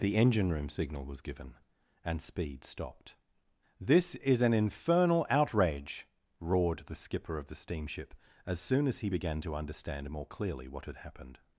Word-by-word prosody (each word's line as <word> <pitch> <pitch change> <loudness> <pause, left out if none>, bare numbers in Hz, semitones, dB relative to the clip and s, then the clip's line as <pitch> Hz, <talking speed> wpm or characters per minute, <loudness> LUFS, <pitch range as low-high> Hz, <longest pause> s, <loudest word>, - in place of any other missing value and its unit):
The 100 +1 +2
engine 110 -4 +5
room 75 -3 -2
signal 70 -2 -4
was 70 -1 -10
given, - - -11 0.5
and 80 -1 -3
speed 75 -5 -5
stopped. - - -8 0.6
'This 175 - +5
is 130 -3 +3
an 120 -1 +6
infernal 170 - +4
outrage!'' 95 - +2 0.3
roared 85 -1 +1
the - - -11
skipper 80 - -5
of 75 - -8
the - - -7
steamship 80 -4 -6 0.3
as 90 -2 -2
soon 135 +8 +3
as 130 0 -1
he 105 -3 -2
began 80 -4 -2
to 80 -3 -5
understand 75 -1 -5
more 75 -1 -7
clearly 65 0 -6
what 70 +1 -10
had - - -11
happened. 65 0 -15
85 Hz, 165 wpm, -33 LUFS, 75-115 Hz, 0.6 s, an